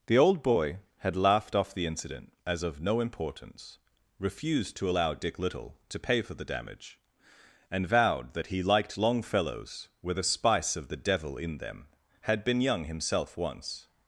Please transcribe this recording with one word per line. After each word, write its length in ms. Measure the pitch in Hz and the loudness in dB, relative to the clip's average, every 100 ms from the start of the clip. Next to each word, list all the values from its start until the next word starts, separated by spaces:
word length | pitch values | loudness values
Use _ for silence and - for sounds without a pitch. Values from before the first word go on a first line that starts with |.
| - | 6
The 100 | 117 | 6
old 240 | 170 185 | 8 6
boy 380 | 131 92 76 92 _ _ | 2 2 2 -4 _ _
had 180 | 95 | -2
laughed 400 | 90 98 107 - | 4 6 6 4
off 180 | 101 92 | 0 0
the 120 | - | -2
incident 480 | 85 80 73 67 - _ | -2 -2 -8 -12 -14 _
as 180 | - 85 | -6 -2
of 180 | 85 71 | -4 -2
no 180 | 87 113 | -2 0
importance, 760 | 117 - 78 - 52 - - - _ _ _ _ | -2 -4 -6 -6 -18 -18 -20 -20 _ _ _ _
refused 560 | 95 - 156 147 98 - | -4 -2 0 0 -2 -2
to 120 | 95 | 0
allow 260 | 90 82 | 2 2
Dick 240 | 73 85 - | 0 -6 -2
Little 400 | 92 62 57 - _ | -4 -4 -12 -18 _
to 100 | - | -10
pay 220 | - 120 | -2 -2
for 140 | 107 | -2
the 100 | 78 | -10
damage, 540 | - 64 55 50 - - _ _ _ - - _ _ | -6 -8 -8 -16 -20 -20 _ _ _ -20 -20 _ _
and 160 | 95 90 | -4 2
vowed 460 | 117 113 71 62 | 4 4 0 -4
that 140 | 82 - | -6 -4
he 160 | 95 | 0
liked 340 | 90 104 104 - | 4 4 2 0
long 240 | 107 123 | 2 2
fellows 680 | 107 101 80 57 55 - - _ | 0 0 0 -6 -12 -16 -18 _
with 160 | 87 87 | -4 -2
a 60 | |
spice 540 | - - 117 101 85 85 | -2 0 2 2 0 -6
of 120 | 71 | -8
the 80 | 76 | -4
devil 400 | - 92 76 65 | 0 0 -2 -6
in 200 | 82 76 | -6 -6
them, 300 | 57 50 - _ _ _ | -10 -12 -20 _ _ _
had 240 | - 110 | -2 0
been 160 | 104 123 | 0 0
young 240 | 131 101 | 0 0
himself 520 | 78 80 - 95 73 - | -4 -6 -2 -2 -2 -4
once. 520 | 82 64 - - - _ | -6 -6 -12 -14 -18 _